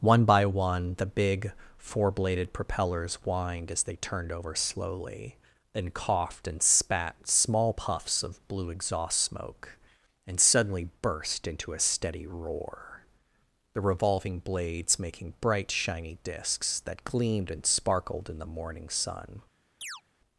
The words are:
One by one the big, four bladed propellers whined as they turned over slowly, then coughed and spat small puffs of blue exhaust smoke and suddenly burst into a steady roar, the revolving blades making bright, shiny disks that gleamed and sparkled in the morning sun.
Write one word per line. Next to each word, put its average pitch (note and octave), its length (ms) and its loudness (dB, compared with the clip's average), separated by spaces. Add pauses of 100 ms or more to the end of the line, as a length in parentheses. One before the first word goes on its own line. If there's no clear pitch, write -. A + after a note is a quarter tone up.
One A2+ 240 8
by G2+ 220 8
one F2+ 480 0
the G2 100 0
big, G2 460 0 (260)
four G#2 320 0
bladed F#2 440 0
propellers F2 720 -2
whined F2 460 -2
as E2 140 -2
they F2 140 -4
turned F2 340 -4
over E2+ 240 -8
slowly, F#2 840 -4 (360)
then F2+ 180 -4
coughed - 560 0
and E2+ 160 -6
spat - 680 2
small A2+ 440 4
puffs - 520 -2
of - 240 -10
blue F#2 240 -4
exhaust E2 500 -2
smoke - 560 -6 (480)
and F#2 140 -4
suddenly G2+ 480 4 (140)
burst F2 480 -2
into D#2+ 240 -6
a D2 80 -6
steady - 460 0
roar, E2 760 -8 (720)
the A2 80 -2
revolving F#2+ 580 2
blades E2+ 640 0
making F2+ 400 -8
bright, G#2 280 2
shiny E2 540 -4
disks - 640 -4
that E2+ 200 -8
gleamed A2 460 0
and D#2+ 160 -8
sparkled - 640 0
in D#2+ 80 -8
the D#2 80 -8
morning E2 440 -8
sun. - 520 -6 (960)